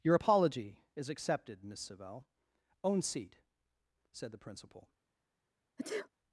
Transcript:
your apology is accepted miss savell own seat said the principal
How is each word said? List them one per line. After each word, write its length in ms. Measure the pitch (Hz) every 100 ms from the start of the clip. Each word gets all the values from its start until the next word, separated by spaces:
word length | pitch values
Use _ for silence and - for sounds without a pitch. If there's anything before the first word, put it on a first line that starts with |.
your 120 | 160
apology 720 | 165 - 208 170 127 101 95 _
is 140 | - 135
accepted 560 | 156 - 147 - 98
miss 160 | 101 110
savell 480 | - 95 95 120 - _ _ _ _ _
own 160 | 190 196
seat 380 | - 139 92 - _ _ _ _ _ _ _
said 180 | - 120
the 60 | 107
principal 520 | 120 98 - - 98 _ _ _ _ _ _ _ _ - - 415 - _ _